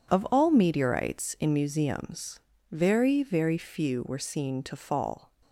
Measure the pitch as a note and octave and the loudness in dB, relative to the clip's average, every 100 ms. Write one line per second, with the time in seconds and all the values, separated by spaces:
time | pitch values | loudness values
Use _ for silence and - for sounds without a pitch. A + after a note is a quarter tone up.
0 | _ F#3 A3 C4 E4 C#4+ F3+ C#3+ B2+ - | _ 0 2 2 6 6 6 2 0 0
1 | - - - - D3+ D3 C#3+ D3+ D3 - | -4 -6 -10 -4 0 0 0 -2 -2 -4
2 | - - - - _ _ _ D#3 F3+ A3 | -8 -12 -14 -16 _ _ _ 0 2 4
3 | C4 C#4+ C4+ E3 D#3+ E3 - - D3+ B2 | 2 2 0 0 0 -2 -6 -4 -2 -2
4 | - B2+ - D#3 C3+ C3 C3+ C3+ - C#3+ | -6 -8 -6 -6 -4 -6 -8 -14 -4 -2
5 | A1 - _ _ _ | -2 -8 _ _ _